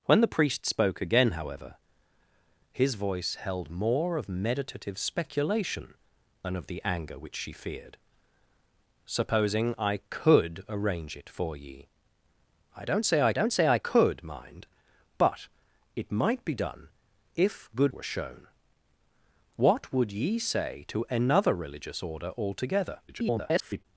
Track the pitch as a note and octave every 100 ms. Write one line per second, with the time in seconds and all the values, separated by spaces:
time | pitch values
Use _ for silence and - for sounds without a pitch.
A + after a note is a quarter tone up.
0 | - F3 A#3 - D3+ - - - G2+ -
1 | F2 A#2 B2 D#2+ D2+ C#2+ C2 - _ _
2 | _ _ _ _ _ _ _ - C3+ A2
3 | G2 F#2 - - G2 F#2 D#2 F2 A2 C3
4 | F3 E3 G#2+ F2+ G#2+ C3+ C3+ - - F#2+
5 | - - D#3+ - D3+ A3 F#3+ - C2+ -
6 | _ _ _ _ F#2 F2+ - F2 G2+ F2+
7 | D2+ C2+ D2 - - - F#2 C#2 - -
8 | _ _ _ _ _ _ _ _ _ _
9 | - - A#2+ A2 G#2 G#2+ A#2 A2+ G#2 G2+
10 | _ - D#3 C#3+ E2+ E2+ - G#2 G#2 F2
11 | D#2 D2 - - E2+ D2 C#2+ C2+ C2+ _
12 | _ _ _ _ _ _ _ - - F3
13 | A3+ D#3 B2 G#2+ A3+ - D#3+ A#2 - A#3+
14 | C3 C#2+ F2+ C#2 - - - _ _ _
15 | _ _ D3 - - _ _ _ _ -
16 | G#2+ G#2 E3 B3 - A#2 E2 - - _
17 | _ _ _ - G3+ - - A2+ C#3 -
18 | - - C#2+ B1 - _ _ _ _ _
19 | _ _ _ _ _ - C3 A#3+ - C3
20 | A2+ G2+ D3+ A3+ - G#2 D2 C#2+ D2 -
21 | A#2 A#2+ B2 D#3+ G#3 F2+ D2+ D2 - -
22 | F2 D#2 F2 - G2+ G2 C3 F#3+ F3+ -
23 | - - A3+ A#2 - A#3 - - _